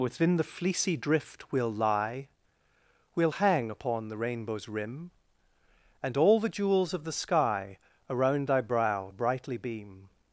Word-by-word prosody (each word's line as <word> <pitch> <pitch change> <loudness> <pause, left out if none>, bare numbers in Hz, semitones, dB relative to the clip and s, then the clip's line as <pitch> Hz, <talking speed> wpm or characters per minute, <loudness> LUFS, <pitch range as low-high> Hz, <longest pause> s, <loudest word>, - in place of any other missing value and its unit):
Within 165 +8 +2
the 160 - +2
fleecy 180 +1 0
drift 150 +1 -2
we'll 120 -4 +1
lie, 110 +4 0 0.9
We'll 165 -2 +2
hang 175 - +3
upon 110 0 -4
the 110 - -9
rainbow's 115 -2 -5
rim; 115 +11 -7 0.9
And 135 0 -4
all 205 +10 +7
the 225 +1 0
jewels 195 -4 +1
of 175 -4 -4
the 160 - -6
sky 105 - 0 0.3
Around 135 +2 +1
thy 135 -2 +4
brow 105 -6 0
brightly 125 +5 -2
beam! 105 -5 -10
125 Hz, 140 wpm, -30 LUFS, 110-160 Hz, 0.9 s, all